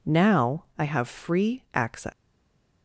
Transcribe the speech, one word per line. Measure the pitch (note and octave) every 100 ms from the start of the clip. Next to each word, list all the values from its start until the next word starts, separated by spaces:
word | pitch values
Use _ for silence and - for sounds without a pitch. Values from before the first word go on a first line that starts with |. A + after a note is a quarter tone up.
Now | - D#3+ G3+ F3+ A#2 D#3 _ -
I |
have | D3 D3 A#2+
free | - - F3 G#3+ B3+ _
access. | - A#2 - - - _ _ _ _ _ _